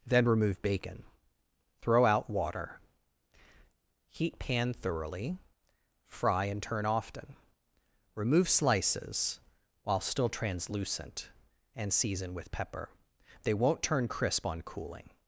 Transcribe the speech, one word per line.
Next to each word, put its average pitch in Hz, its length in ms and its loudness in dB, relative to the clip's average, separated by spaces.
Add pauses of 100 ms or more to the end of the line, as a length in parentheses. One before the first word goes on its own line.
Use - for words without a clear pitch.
Then 123 200 4
remove 110 360 4
bacon, 95 420 -4 (760)
throw 120 240 4
out 107 240 4
water, 87 500 -4 (1300)
heat - 300 -6
pan 123 340 -2
thoroughly, 90 640 -4 (720)
fry, 98 380 0
and 101 160 -4
turn 107 240 -4
often. - 500 -4 (800)
Remove 135 340 4
slices - 920 2 (440)
while 98 160 0
still 123 300 0
translucent, 98 1000 -4 (460)
and 104 180 -2
season 92 400 0
with 87 180 -8
pepper. - 380 -6 (540)
They 110 100 2
won't 120 280 2
turn 131 260 0
crisp - 400 -2
on 85 180 -4
cooling. - 460 -12 (180)